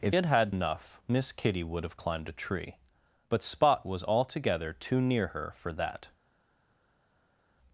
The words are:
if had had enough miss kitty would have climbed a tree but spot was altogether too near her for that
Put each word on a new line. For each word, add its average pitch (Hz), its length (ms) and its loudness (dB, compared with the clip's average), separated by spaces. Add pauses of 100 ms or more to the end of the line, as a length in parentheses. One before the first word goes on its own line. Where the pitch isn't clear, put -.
if 107 140 2
had 180 120 4
had 117 280 4
enough 85 560 -4
miss 127 240 0
kitty 90 320 -2
would 82 220 -6
have 85 120 -10
climbed 80 320 -6
a - 120 -12
tree - 400 -6 (500)
but 110 140 0
spot - 420 4
was 95 180 -4
altogether 104 720 0
too - 260 0
near 123 280 2 (100)
her 76 140 -6
for - 220 -10
that 80 340 -6 (1700)